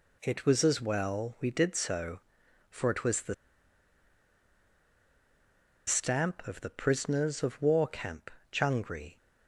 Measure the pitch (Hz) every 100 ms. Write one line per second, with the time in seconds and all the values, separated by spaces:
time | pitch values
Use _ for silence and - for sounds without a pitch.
0 | _ _ - 123 - 127 160 139 113 104
1 | 98 101 117 - 123 127 180 - - 87
2 | 85 87 _ _ _ _ _ - 123 110
3 | 123 107 - 98 _ _ _ _ _ _
4 | _ _ _ _ _ _ _ _ _ _
5 | _ _ _ _ _ _ _ _ - -
6 | - 127 175 - - - - - - 135
7 | - 143 151 147 139 - 143 160 151 -
8 | 95 78 - - _ - 143 127 104 82
9 | 76 - _ _